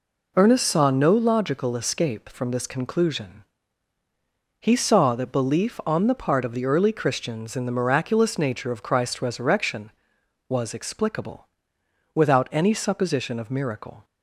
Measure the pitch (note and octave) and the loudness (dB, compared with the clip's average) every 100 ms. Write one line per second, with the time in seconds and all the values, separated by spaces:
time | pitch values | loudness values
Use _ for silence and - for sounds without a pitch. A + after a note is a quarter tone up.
0 | _ _ _ - G#3 B3+ - E3+ C#3 C3+ | _ _ _ 4 6 6 2 2 4 4
1 | D3 A3 A#3 A3+ F#3+ C3+ B2+ A#2+ - - | 4 4 2 0 -2 -4 -4 -4 -6 -2
2 | E3 G#2 - - B2 B2 - C3 B2 - | -2 -2 -12 -8 -4 -4 -6 -6 -4 0
3 | F3 C3+ G2+ F#2+ _ _ _ _ _ _ | 0 -2 -10 -16 _ _ _ _ _ _
4 | _ _ _ _ _ _ - B3 - G#3 | _ _ _ _ _ _ 0 0 4 4
5 | C3+ A#2+ B2+ C#3+ C3 D#3 A3+ - - D#3 | 4 2 -2 0 2 0 0 -4 -2 0
6 | A3 B3+ - C3+ A#2+ B2 B2+ D3+ G#3 G#3+ | 2 0 0 0 -2 -4 0 2 2 0
7 | D3 - - A2+ A2+ C3 B2 B2 B2 C#3 | -4 -4 -8 -10 -8 -6 -4 -2 2 0
8 | - A3 A3+ - C#3+ A#2+ B2+ A#2 - C3 | 2 0 0 0 -2 -2 -6 -8 -2 -2
9 | B2 - B2+ A#2 B2 G#3 - A2+ G#2+ _ | -2 -4 -6 -2 0 0 -2 -8 -14 _
10 | _ _ _ _ _ B2+ A#2 A#2 - - | _ _ _ _ _ -4 -4 -8 -12 -4
11 | A3 - G#2+ D#2+ _ _ _ _ _ _ | -4 -4 -10 -14 _ _ _ _ _ _
12 | _ - D3 C3 B2+ D#3 F#3+ A3 - F#3+ | _ 2 4 4 2 0 0 0 -4 -2
13 | F3+ C#3 - A#2 G#2+ C3 C3+ G#2+ D#2+ F#2 | -2 -2 -4 -8 -6 -4 -4 -6 -12 -18
14 | _ _ | _ _